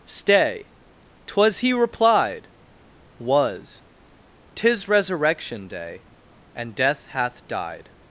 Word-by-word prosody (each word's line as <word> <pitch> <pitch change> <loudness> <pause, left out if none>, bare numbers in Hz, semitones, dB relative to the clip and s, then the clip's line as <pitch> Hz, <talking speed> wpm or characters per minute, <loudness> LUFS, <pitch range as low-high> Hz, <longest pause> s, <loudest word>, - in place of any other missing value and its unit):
Stay, 440 -4 +1 0.5
'Twas 210 +1 +3
He 250 +1 +2
replied!" 235 - +2 0.7
was - - -2 0.7
'Tis 230 -4 +1
Resurrection 165 - 0
Day, 85 -2 -13 0.5
And 115 -3 -10
death 140 +2 0
hath 125 -1 -5
died!" - - -9
195 Hz, 90 wpm, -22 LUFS, -, 0.7 s, Twas